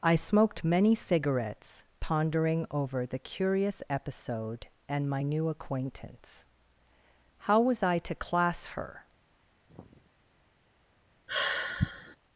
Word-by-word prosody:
I 165 Hz, 0 st, +6 dB
smoked 210 Hz, +6 st, +3 dB
many 185 Hz, +7 st, +5 dB
cigarettes 140 Hz, -, -1 dB, 0.2 s
pondering 160 Hz, +1 st, +1 dB
over 135 Hz, -3 st, -2 dB
the 130 Hz, +1 st, -6 dB
curious 195 Hz, +6 st, -1 dB
episode 120 Hz, -5 st, -6 dB, 0.2 s
and 145 Hz, 0 st, -1 dB
my 140 Hz, 0 st, -1 dB
new 155 Hz, +3 st, 0 dB
acquaintance. 135 Hz, -4 st, -8 dB, 1.0 s
How 210 Hz, +2 st, +7 dB
was 235 Hz, -2 st, +3 dB
I 175 Hz, -2 st, +3 dB
to -, -, -5 dB
class 175 Hz, 0 st, 0 dB
her? -, -, -10 dB
160 Hz, 90 wpm, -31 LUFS, 140-180 Hz, 1.0 s, How